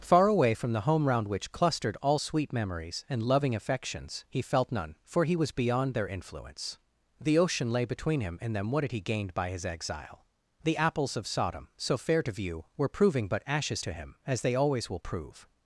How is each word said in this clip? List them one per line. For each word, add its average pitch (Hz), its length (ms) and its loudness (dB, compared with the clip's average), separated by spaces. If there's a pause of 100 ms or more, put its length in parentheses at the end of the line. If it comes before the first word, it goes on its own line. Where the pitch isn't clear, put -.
Far 180 260 8
away 156 260 6
from 117 200 -2
the 110 80 0
home 151 260 2
round 117 200 2
which 101 240 -4
clustered 135 500 0
all 143 180 2
sweet - 340 -2
memories 90 560 -4
and 120 140 -2
loving 131 320 2
affections, - 760 -4
he 131 140 -2
felt 131 300 0
none, 82 320 -4
for 170 200 0
he 170 120 2
was 160 160 0
beyond 127 420 0
their 107 140 0
influence. - 720 -10 (400)
The 151 180 2
ocean 151 340 2
lay 123 140 2
between 147 340 -2
him 85 220 -4
and 113 140 -2
them; 104 160 -2
what 151 100 0
had 135 100 -4
he 110 100 -4
gained 104 320 -4
by 90 160 -2
his 92 160 -6
exile? - 600 -8 (380)
The 160 140 0
apples 156 380 0
of 110 120 -4
Sodom, 85 400 -2 (100)
so - 180 0
fair 160 280 0
to 120 80 -2
view, 85 340 -4 (100)
were 143 120 0
proving 135 400 2
but 104 180 -2
ashes 135 380 -2
to 90 120 -6
him, - 220 -12 (100)
as 131 180 -2
they 123 120 2
always 135 340 2
will 98 100 -6
prove. - 480 -8 (200)